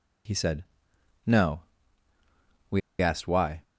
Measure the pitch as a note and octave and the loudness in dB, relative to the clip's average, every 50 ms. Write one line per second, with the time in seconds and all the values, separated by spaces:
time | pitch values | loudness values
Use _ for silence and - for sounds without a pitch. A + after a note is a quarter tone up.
0 | _ _ _ _ _ G#2+ G#2 - - F2 D#2 D2+ F2+ _ _ _ _ _ _ _ | _ _ _ _ _ -6 -4 -2 -2 -2 -2 -4 -8 _ _ _ _ _ _ _
1 | _ _ _ _ _ A2 A#2 A2 F#2 D#2 D2 E2+ - _ _ _ _ _ _ _ | _ _ _ _ _ 4 4 4 4 2 -2 -8 -12 _ _ _ _ _ _ _
2 | _ _ _ _ _ _ _ _ _ _ _ _ _ _ - G2 _ _ _ - | _ _ _ _ _ _ _ _ _ _ _ _ _ _ -4 -4 _ _ _ 0
3 | F2+ E2+ D#2+ - - - E2+ F2+ F2+ D2+ D2+ D#2+ _ _ _ | 0 0 0 -2 -4 -2 0 0 0 0 -4 -12 _ _ _